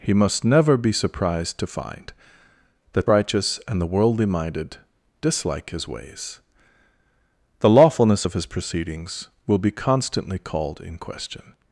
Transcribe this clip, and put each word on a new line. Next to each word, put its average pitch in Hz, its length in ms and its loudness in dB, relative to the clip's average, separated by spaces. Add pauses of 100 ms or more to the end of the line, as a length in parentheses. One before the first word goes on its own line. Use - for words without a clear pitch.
He 101 140 0
must 101 280 2
never 143 340 6
be 117 140 0
surprised 87 680 -4
to 95 80 -4
find, - 440 -12 (840)
that - 160 0
righteous 104 580 2
and 98 140 -2
the 85 100 -2
worldly 110 340 2
minded 82 520 -4 (440)
dislike 78 500 -4
His 82 140 -8
ways. - 540 -14 (1200)
The 113 100 4
lawfulness 117 560 6
of 87 100 -2
his 87 120 -4
proceedings 82 840 -8 (180)
will 104 100 2
be 104 140 0
constantly 127 640 -2
called 78 420 -6
in 85 200 -14
question. - 540 -14 (180)